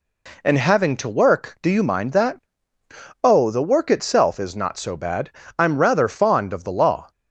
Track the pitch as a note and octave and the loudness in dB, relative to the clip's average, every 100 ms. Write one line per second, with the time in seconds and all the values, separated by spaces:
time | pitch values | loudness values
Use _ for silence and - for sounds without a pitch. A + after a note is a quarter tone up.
0 | _ _ - - - C#3+ C3 G3+ F3 B2+ | _ _ -20 -6 0 0 2 2 0 -4
1 | B2 A2+ B3+ E3+ - - E3 G3+ E3+ F#2 | -6 0 2 2 -2 -6 -2 0 0 -2
2 | A#2 F#3 A#3+ - _ _ _ _ _ - | 0 0 -2 -6 _ _ _ _ _ -20
3 | - - B3+ G3 A2+ A2+ D#3+ C#4+ - G#3 | -20 -2 4 4 4 -2 0 0 2 -2
4 | - A#3+ F#2+ - F#2+ F#2+ F#2 - - E2+ | 0 2 2 0 -8 -4 -6 -6 -10 -8
5 | F2 F2+ C#3+ - - - E3 C#3 F#3+ G#3+ | -6 -6 -8 -14 -10 -2 0 2 2 2
6 | A2+ - G#3+ D3+ G2+ F#2 F#2+ F#2 D#3 F#2+ | 0 0 2 2 -2 -8 -8 0 0 0
7 | - _ _ | -10 _ _